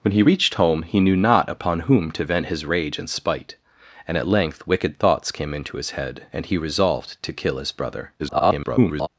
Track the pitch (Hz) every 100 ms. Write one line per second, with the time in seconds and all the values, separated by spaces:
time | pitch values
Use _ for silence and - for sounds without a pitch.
0 | 104 101 107 185 - - 87 80 82 101
1 | 95 95 107 110 - - 90 82 80 127
2 | 80 - 80 87 - 80 76 87 78 73
3 | 78 - - 71 - - _ _ - -
4 | - 82 65 104 80 - - 117 - -
5 | 98 76 - - 73 73 69 - - -
6 | 73 64 - - - 90 78 73 95 69
7 | - - - 73 90 65 67 - 64 57
8 | 53 _ 76 - 95 73 - 90 98 76
9 | -